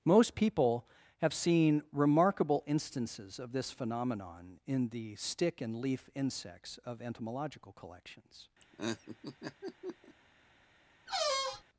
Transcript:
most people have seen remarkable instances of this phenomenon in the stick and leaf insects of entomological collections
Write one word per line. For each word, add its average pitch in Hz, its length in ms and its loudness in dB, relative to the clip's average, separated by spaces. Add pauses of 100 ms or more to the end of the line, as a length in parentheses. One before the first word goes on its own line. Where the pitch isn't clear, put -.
most 208 300 8
people 127 540 2 (320)
have 156 140 2
seen 160 580 4
remarkable 147 720 4
instances 117 720 -4
of 123 140 -10
this 131 180 -4
phenomenon 98 960 -6
in 127 240 0
the 110 260 -8
stick - 460 -4
and 113 140 -4
leaf 131 400 -4
insects 123 640 -6
of 117 220 -10
entomological 120 720 -8
collections - 760 -20 (3250)